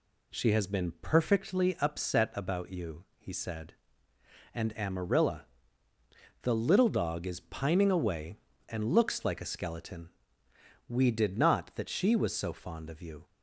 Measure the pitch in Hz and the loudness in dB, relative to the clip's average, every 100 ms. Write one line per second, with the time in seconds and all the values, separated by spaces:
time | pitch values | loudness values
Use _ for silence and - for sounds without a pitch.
0 | _ _ _ - 113 107 95 101 90 - | _ _ _ 0 2 2 2 0 -2 -4
1 | - 160 - 196 - 185 185 175 147 - | 2 2 4 0 2 0 0 0 -2 -2
2 | - 127 110 - 95 90 90 92 85 78 | 0 2 2 -2 -4 -4 -4 -6 -6 -8
3 | - _ - - - 82 80 _ _ _ | -16 _ -10 -8 -6 -8 -10 _ _ _
4 | _ _ _ - - 117 110 107 101 95 | _ _ _ -20 -12 -4 -4 -2 -4 -2
5 | 90 131 143 78 - _ _ _ _ _ | 2 2 2 -2 -14 _ _ _ _ _
6 | _ - - _ 127 113 120 208 240 113 | _ -20 -20 _ 0 0 4 6 6 2
7 | 85 85 90 87 _ - 139 180 202 180 | 0 -2 -4 -8 _ -4 0 2 2 2
8 | 117 82 80 104 _ _ - 110 107 190 | 0 -2 -6 -12 _ _ -8 -4 2 2
9 | 233 - 104 87 90 - 90 82 - 87 | 2 -2 -4 -4 -8 -6 -6 -6 -10 -12
10 | 85 _ _ _ _ _ - - - 120 | -14 _ _ _ _ _ -20 -20 -6 2
11 | 127 110 104 98 160 104 - - 101 - | 2 4 0 4 2 2 -2 -8 -6 -2
12 | 196 226 107 - 90 - 87 82 80 78 | 2 2 0 -2 -4 -6 -8 -8 -10 -10
13 | 85 76 80 _ | -10 -12 -16 _